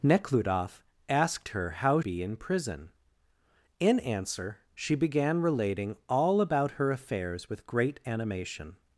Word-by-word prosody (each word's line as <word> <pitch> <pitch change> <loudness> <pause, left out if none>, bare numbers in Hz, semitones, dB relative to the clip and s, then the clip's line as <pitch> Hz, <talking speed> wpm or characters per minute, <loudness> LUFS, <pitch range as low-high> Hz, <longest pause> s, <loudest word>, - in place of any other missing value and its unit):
Nekhludoff 120 - +3 0.3
asked - - +2
her 90 -1 -3
how 135 - +3
be 90 - -3
in 105 +4 -5
prison. 110 - -4 0.9
In 225 +8 +6
answer 100 - -4 0.2
she 155 - 0
began 155 +1 +2
relating 105 -10 0
all 170 +11 +4
about 145 -7 +2
her 140 -1 +1
affairs 95 -9 -5
with 105 -1 -9
great 120 +4 0
animation. 95 -8 -5
120 Hz, 125 wpm, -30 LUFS, 95-150 Hz, 0.9 s, In